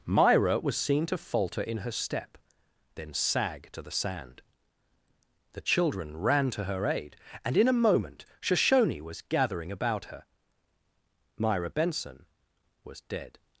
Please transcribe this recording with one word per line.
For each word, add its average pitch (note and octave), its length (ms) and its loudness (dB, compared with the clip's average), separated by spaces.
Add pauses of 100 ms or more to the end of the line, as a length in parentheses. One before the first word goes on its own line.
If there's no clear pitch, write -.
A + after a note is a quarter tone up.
Myra B2+ 540 4
was C#3 180 -2
seen D3 300 0
to F#3 100 -2
falter G#2+ 440 -2
in A2 180 -4
her A2 120 -6
step, - 460 -6 (580)
then D#2 180 -10
sag E2+ 580 -2
to - 100 -8
the D2 100 -12
sand. D#2 500 -6 (1120)
The - 80 -10
children F#2+ 560 0
ran C3 340 2
to G#2+ 120 -4
her F#2+ 220 -2
aid A#2 300 -4 (280)
and C3 140 0
in A3+ 100 6
a B3+ 60 4
moment F#3 520 2 (140)
Shoshone F3+ 600 2
was E2 200 -10
gathering G2+ 500 0
about G#2+ 340 -2
her. C#2+ 200 -14 (1120)
Myra G2 320 2
Benson D#2+ 560 -4 (580)
was C2+ 180 -14
dead. D2 360 -8 (240)